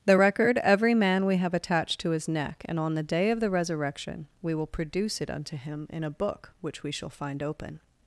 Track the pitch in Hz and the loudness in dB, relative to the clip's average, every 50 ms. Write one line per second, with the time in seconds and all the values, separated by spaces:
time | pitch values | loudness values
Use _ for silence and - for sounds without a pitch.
0 | _ 202 196 190 196 202 196 - 226 233 247 240 - - 202 202 226 233 233 226 | _ 6 8 8 8 6 6 4 2 4 4 4 4 4 4 6 6 4 4 6
1 | 202 190 185 190 190 196 190 180 185 175 180 170 - - 180 160 - - - - | 4 4 4 4 4 2 2 2 2 0 0 -2 0 0 0 0 0 -2 -6 -4
2 | - 170 165 160 - - 160 156 139 - 165 _ - - - 165 156 160 156 156 | -2 -2 -2 0 -2 -2 -2 -2 -2 -4 -8 _ -8 -6 -4 -2 -2 -2 -2 -4
3 | 151 151 165 165 190 214 233 226 226 202 185 175 170 170 165 151 147 143 139 - | -2 -2 0 0 2 0 0 0 0 0 0 0 0 0 -2 -2 -2 -4 -4 -8
4 | - - - - 151 _ _ _ - 165 160 156 156 - - - 165 151 - 180 | -12 -10 -10 -12 -12 _ _ _ -4 -4 -2 -2 -4 -4 -4 -6 -6 -4 -2 -2
5 | 208 214 208 - 151 - - 147 147 - 160 139 120 151 151 151 151 - - 165 | -2 -2 -4 -6 -6 -6 -6 -8 -8 -8 -10 -10 -8 -8 -10 -10 -10 -10 -8 -6
6 | 160 151 147 _ 202 202 - - - - _ _ - 156 - - - 147 151 - | -6 -6 -4 _ -4 -4 -4 -8 -14 -20 _ _ -10 -10 -8 -8 -8 -8 -8 -8
7 | - 135 - - 147 143 139 139 147 147 156 - - - 156 160 _ _ _ _ | -10 -12 -10 -8 -8 -8 -6 -4 -4 -6 -6 -6 -10 -12 -14 -14 _ _ _ _
8 | _ | _